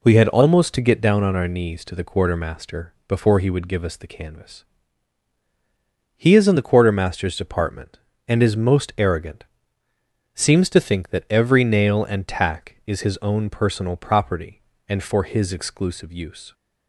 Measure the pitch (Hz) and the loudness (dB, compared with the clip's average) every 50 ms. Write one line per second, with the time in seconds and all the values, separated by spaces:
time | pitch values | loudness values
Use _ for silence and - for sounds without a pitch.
0 | _ 120 107 113 110 - - 117 135 160 175 180 165 - - 135 120 117 113 - | _ 6 6 6 6 4 4 4 4 6 4 2 2 0 -4 -2 0 0 0 2
1 | 110 107 101 104 101 98 92 92 90 87 87 90 87 85 82 - - - 90 90 | 2 0 0 2 0 0 -2 -2 -4 -4 -4 -6 -6 -8 -8 -12 -14 -14 -12 -12
2 | 90 - - 98 92 87 87 85 82 80 80 - - - - 82 82 - _ _ | -12 -4 -2 0 0 0 0 -4 -6 -8 -10 -12 -14 -12 -12 -12 -12 -14 _ _
3 | _ _ 98 - - 107 104 95 92 98 90 90 87 87 95 87 82 82 - _ | _ _ -8 0 2 2 2 2 2 0 -4 -4 -6 -6 -8 -6 -6 -8 -12 _
4 | - - - - 85 78 78 78 - - - - _ _ _ _ _ _ _ _ | -20 -20 -16 -14 -14 -14 -14 -20 -20 -20 -20 -20 _ _ _ _ _ _ _ _
5 | _ _ _ _ _ _ _ _ _ _ _ _ _ _ _ _ _ _ _ _ | _ _ _ _ _ _ _ _ _ _ _ _ _ _ _ _ _ _ _ _
6 | _ _ _ _ - 160 196 214 196 202 185 143 - - - 123 117 110 104 95 | _ _ _ _ 4 6 6 6 6 4 2 2 0 4 4 6 6 6 4 2
7 | 95 92 - - - 92 - - 95 _ - - 85 - - - - _ _ _ | -2 -2 -4 -4 -6 -6 -6 -6 -12 _ -4 -4 -4 -4 -4 -12 -20 _ _ _
8 | _ _ _ _ _ - 117 117 120 113 107 110 113 120 139 143 - - - - | _ _ _ _ _ -4 0 2 2 2 0 0 2 2 2 2 0 -4 -4 -2
9 | 104 95 87 80 80 78 76 _ - _ _ _ _ _ _ _ _ _ _ _ | 0 0 0 -2 -6 -12 -16 _ -20 _ _ _ _ _ _ _ _ _ _ _
10 | _ _ _ _ _ _ _ - - - 147 170 185 - - 180 - - 104 95 | _ _ _ _ _ _ _ -4 2 4 4 4 2 4 2 0 2 2 -4 -4
11 | 90 _ - 90 - _ 107 110 117 123 135 127 123 117 110 104 104 104 104 104 | -4 _ -6 -8 -4 _ 0 0 2 4 2 2 4 2 2 2 2 2 0 0
12 | 107 - 104 98 95 - - - 95 82 82 - _ - _ _ _ - 101 - | -2 -4 -6 -8 -8 -8 -4 -2 -2 -2 -4 -8 _ -20 _ _ _ -10 -8 -4
13 | - 104 95 - - 101 104 107 107 104 - - 107 101 - - 95 90 87 - | -4 -6 -6 -4 -4 -4 -4 -4 -4 -6 -6 -4 -4 -4 -4 -4 -8 -8 -8 -10
14 | - - 107 104 98 - 92 80 80 80 - _ _ _ _ _ _ - 104 98 | -4 0 0 0 0 -2 -10 -10 -10 -16 -20 _ _ _ _ _ _ -8 -6 -6
15 | - - - 101 92 - - 110 101 90 95 85 - - _ - 98 90 87 - | -6 -2 -2 -4 -2 -2 -4 -4 -4 -4 -6 -10 -12 -14 _ -6 -6 -6 -6 -8
16 | - 80 85 87 82 - - - - - _ _ _ _ _ _ _ | -16 -16 -12 -12 -12 -12 -14 -20 -20 -20 _ _ _ _ _ _ _